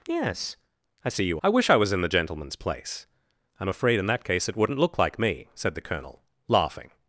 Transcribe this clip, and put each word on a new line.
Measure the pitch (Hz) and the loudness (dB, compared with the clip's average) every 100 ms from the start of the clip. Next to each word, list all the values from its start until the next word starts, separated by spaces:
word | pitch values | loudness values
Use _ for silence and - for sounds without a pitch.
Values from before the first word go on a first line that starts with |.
| - | -4
'Yes; | 339 180 87 - - _ _ _ _ | -2 -2 -4 -10 -12 _ _ _ _
I | 127 | -6
see | - | -2
you. | 92 80 | -2 0
I | 196 | 2
wish | 247 233 | 2 4
I | 123 | 4
was | 104 | 4
in | 98 | 2
the | 87 | 2
gentleman's | 87 78 78 71 - | 2 0 -6 -10 -8
place.' | - 64 - - - _ _ _ _ _ | -6 -6 -10 -14 -16 _ _ _ _ _
'I'm | 95 | -6
afraid | - 123 113 | 0 2 2
in | 98 | 0
that | 120 | -2
case | - 107 - | 0 -2 -2
it | 107 | 0
wouldn't | 113 139 | 0 2
look | 170 - | 0 2
like | 85 - | 0 2
me,' | 110 71 - | -2 -2 -10
said | - 101 | -6 -4
the | 78 | -4
Colonel, | - 82 67 - _ _ - | -6 -8 -8 -18 _ _ 2
laughing. | 110 78 - 62 _ | 2 2 -4 -18 _